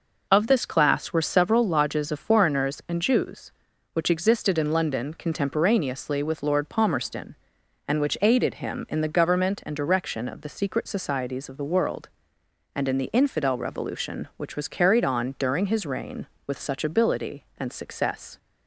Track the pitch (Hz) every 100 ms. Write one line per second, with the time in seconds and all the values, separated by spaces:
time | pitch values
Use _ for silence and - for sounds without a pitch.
0 | _ _ _ 202 220 262 - - 147 143
1 | - 165 - 190 180 226 220 156 147 151
2 | 147 147 - 220 170 139 135 - - 175
3 | 170 240 - - - _ _ _ _ -
4 | - 165 214 233 - 160 151 160 156 131
5 | 135 165 165 156 139 151 175 226 139 131
6 | - 143 151 160 147 147 160 - 214 131
7 | - 107 90 - _ _ _ _ - 151
8 | 147 - 214 247 151 - 117 104 110 156
9 | 156 170 165 180 185 202 - 151 147 185
10 | - 113 123 - - - 202 - - 190
11 | - 135 127 131 - 135 143 180 143 -
12 | - _ _ _ _ _ _ - 135 131
13 | 135 233 277 - 139 123 98 - 95 -
14 | - - - - - - - - 175 226
15 | 160 123 123 135 131 143 190 220 170 127
16 | 87 76 - _ - 139 - 135 156 175
17 | 220 120 107 139 _ _ 127 - - -
18 | 120 - - - _ _